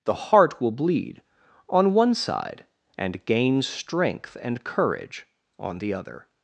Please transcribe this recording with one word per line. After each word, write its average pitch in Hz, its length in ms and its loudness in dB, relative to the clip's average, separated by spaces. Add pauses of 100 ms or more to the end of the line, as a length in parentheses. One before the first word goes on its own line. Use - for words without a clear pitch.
The - 260 -2
heart 196 280 6
will 120 120 0
bleed 147 500 -2 (480)
on 190 240 4
one 233 220 4
side, - 500 -6 (320)
and 95 280 -6
gain 127 360 2
strength - 800 -4
and 120 220 -6
courage - 640 -4 (320)
on 98 180 -8
the 104 160 -6
other. 92 340 -10 (180)